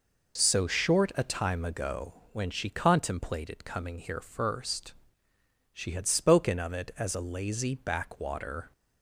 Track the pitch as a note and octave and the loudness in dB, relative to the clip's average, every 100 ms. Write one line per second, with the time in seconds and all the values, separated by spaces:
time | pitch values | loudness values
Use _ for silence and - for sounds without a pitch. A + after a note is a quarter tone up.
0 | _ _ _ - - G2 F2 - - F3 | _ _ _ 0 2 4 2 0 4 4
1 | G3 - - - G2 F2 E2 D#2+ C#2 C2+ | 4 0 -4 -2 0 0 -4 -4 -4 -4
2 | - - - G#2+ F#2 - G2+ - E3+ F3 | -8 -14 -12 -6 -4 -4 -6 2 4 4
3 | - F2+ - D#2+ D#2+ - - F#2 F2 F2 | 2 -4 -4 -6 -6 -12 -8 -6 -6 -8
4 | - E2 - - A2+ A2+ - - - - | -8 -10 -8 -4 -2 -2 -6 -8 -8 -20
5 | _ _ _ _ _ _ _ - - F2 | _ _ _ _ _ _ _ -10 -6 -2
6 | - - - E3+ D3 F2 E2+ F2+ F2+ - | 0 2 8 8 8 0 -2 -4 -6 -6
7 | G#2+ F#2 F2 F2+ G2+ A2+ B2+ C3 - E2+ | -4 -4 -4 -4 -4 -2 -4 -4 -2 -4
8 | - - C#2+ C#2+ - D2+ - _ _ _ | -4 -8 -6 -6 -6 -8 -10 _ _ _